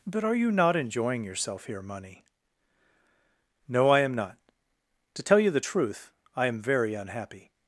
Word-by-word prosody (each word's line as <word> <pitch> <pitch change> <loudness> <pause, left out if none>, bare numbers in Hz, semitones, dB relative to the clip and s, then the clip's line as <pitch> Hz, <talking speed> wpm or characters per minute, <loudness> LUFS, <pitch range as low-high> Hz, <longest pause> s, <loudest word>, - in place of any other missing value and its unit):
"But 220 +2 -4
are 220 +1 +1
you 235 -1 +1
not 175 -4 +4
enjoying 120 -4 -2
yourself 95 -1 -6
here, 100 -4 -10
money?" 95 -1 -15 1.4
"No, 125 +2 +3
I 140 0 +8
am 135 -2 -1
not. 110 -6 -6 0.8
To - - -10
tell 200 +2 +6
you 210 -2 +3
the 135 - 0
truth, - - -4 0.2
I 125 0 +1
am 115 -3 -4
very 115 -3 0
unhappy. 100 -1 -12
125 Hz, 165 wpm, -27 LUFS, 100-170 Hz, 1.4 s, I